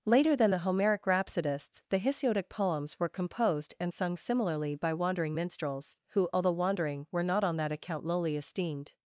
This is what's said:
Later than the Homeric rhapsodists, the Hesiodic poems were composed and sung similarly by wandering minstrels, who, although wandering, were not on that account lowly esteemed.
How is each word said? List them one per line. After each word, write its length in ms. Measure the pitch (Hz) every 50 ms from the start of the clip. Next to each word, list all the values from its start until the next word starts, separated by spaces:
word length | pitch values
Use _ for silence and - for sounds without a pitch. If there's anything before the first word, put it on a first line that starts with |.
| _
Later 300 | 208 226 269 294 320 302
than 160 | 240 233 202
the 100 | 196 175
Homeric 460 | 165 190 185 190 196 214 214 202 -
rhapsodists, 760 | 196 185 185 196 - - 175 151 147 143 143 - - - - _ _
the 80 | 190 190
Hesiodic 500 | 190 262 277 - - 247 208 202 180 _
poems 500 | - - 202 185 165 147 143 147 - _
were 120 | 175 165
composed 640 | - - 180 175 - - 240 208 160 147 151 - - _
and 160 | 185 175
sung 240 | - - 190 175 175
similarly 600 | 170 - - 240 254 220 175 156 151 151 147 147
by 180 | 147 - 165 160
wandering 420 | 165 180 180 185 180 160 151
minstrels, 640 | 156 156 175 180 - - 160 143 139 135 147 - - _ _ _
who, 200 | - 202 185 -
although 180 | - 185 180 185
wandering, 560 | 170 170 180 190 196 165 165 147 143 143 147 _
were 100 | - 175
not 220 | 175 180 180 208 208
on 100 | 180 165
that 140 | 160 156 147
account 340 | 151 - - - 165 147 -
lowly 300 | 160 170 180 170 160 151
esteemed. 600 | 147 143 - - - 180 170 147 143 143 - _ _ _ _